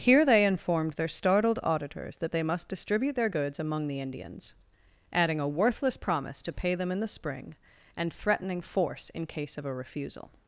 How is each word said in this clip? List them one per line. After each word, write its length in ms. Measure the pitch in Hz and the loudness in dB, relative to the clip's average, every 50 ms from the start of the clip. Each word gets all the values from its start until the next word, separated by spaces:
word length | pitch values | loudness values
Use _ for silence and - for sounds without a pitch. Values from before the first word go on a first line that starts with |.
Here 240 | - 247 254 285 320 | 6 8 8 8 8
they 200 | 285 240 208 208 | 8 8 6 6
informed 480 | 202 190 170 - - 170 160 156 160 151 | 6 2 2 0 0 0 2 0 -2 -2
their 140 | - 160 | -2 -4
startled 520 | 160 - - - 185 190 208 214 226 226 - | -2 -4 0 2 4 4 4 4 2 0 0
auditors 560 | - - 160 151 147 147 - - - - - | 0 0 0 0 -2 -6 -8 -10 -10 -10 -6
that 140 | - 165 165 | -6 -4 -2
they 100 | - 165 | 0 0
must 260 | 160 160 165 170 - | 0 0 -2 -2 -4
distribute 480 | - 190 - - - 202 214 254 285 262 | -6 -6 -6 -2 0 0 0 0 0 0
their 140 | 247 233 | 0 -2
goods 320 | 214 180 156 143 143 143 - | 0 0 0 -2 -2 -2 -4
among 300 | 156 156 156 156 151 147 | -4 -2 -2 -2 -2 -2
the 100 | 139 135 | -2 -4
Indians, 540 | 135 135 131 - - 87 - - - - - - _ _ _ _ _ _ _ _ _ _ | -4 -6 -6 -8 -10 -10 -12 -12 -14 -16 -18 -20 _ _ _ _ _ _ _ _ _ _
adding 300 | - 175 170 160 160 156 | 0 2 2 2 2 0
a 80 | 143 143 | 0 0
worthless 480 | 147 151 202 247 233 - - 262 - | 2 4 2 2 2 2 0 -2 -2
promise 440 | - - - 170 147 135 - 139 - | 0 -2 0 0 0 -2 -6 -8 -8
to 100 | - - | -8 -8
pay 220 | 151 - - 180 180 | -6 -2 -2 0 0
them 180 | 170 185 180 | 0 -2 -2
in 80 | 180 196 | -2 -2
the 80 | 220 214 | -2 -4
spring, 460 | - - - 156 135 139 - - 156 _ _ - - _ _ _ _ | -4 -4 -4 -6 -6 -6 -10 -14 -16 _ _ -20 -20 _ _ _ _
and 160 | - 170 170 | -4 -4 -4
threatening 480 | - - - 208 208 - - 190 180 175 | -4 -2 0 0 0 2 0 -4 -4 -4
force 500 | 170 - - 196 175 - - - - - | -6 -2 0 0 0 0 -2 -6 -8 -8
in 140 | - 165 165 | -6 -6 -8
case 300 | - - 156 147 143 - | -6 -6 -6 -6 -6 -6
of 80 | - 143 | -8 -6
a 100 | 139 131 | -6 -6
refusal. 560 | 127 127 - - 151 139 139 - - - - - _ _ | -6 -8 -8 -8 -8 -6 -6 -8 -10 -12 -16 -20 _ _